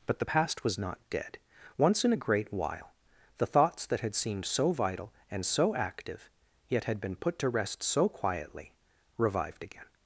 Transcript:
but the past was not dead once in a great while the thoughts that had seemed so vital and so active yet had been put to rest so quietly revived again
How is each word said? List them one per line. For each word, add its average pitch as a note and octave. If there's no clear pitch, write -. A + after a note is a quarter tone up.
but -
the A2+
past -
was G#2
not F#2+
dead -
once F3
in A#3+
a A3+
great G#2+
while D#2+
the A#2+
thoughts -
that A#2
had G#2+
seemed G2+
so D3+
vital F#2+
and F#2+
so G3
active -
yet A#2+
had G#2+
been F#2+
put -
to C3+
rest A2+
so F3
quietly E2
revived G2
again -